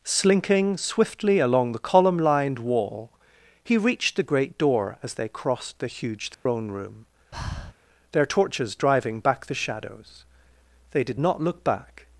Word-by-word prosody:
Slinking 195 0 +3
swiftly 210 +1 +1
along 125 -1 +3
the 115 - -7
column 185 +4 +5
lined 145 -4 +2
wall, 115 -2 -3 0.5
he 235 - +2
reached 240 0 +1
the 195 - +1
great 135 -4 -1
door 125 -10 +1
as - - -7
they 110 - -6
crossed 130 +4 -5
the 130 - -4
huge 115 -3 -7
throne 115 -4 -4
room, 100 +3 -11 1.1
their 145 - +3
torches 135 - 0
driving 125 -4 +1
back - - +1
the - - -7
shadows. 65 -2 -7 0.7
They - - +2
did 140 - -7
not 175 +1 +1
look 175 +1 -3
back. - - -3
135 Hz, 150 wpm, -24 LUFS, 115-185 Hz, 1.1 s, column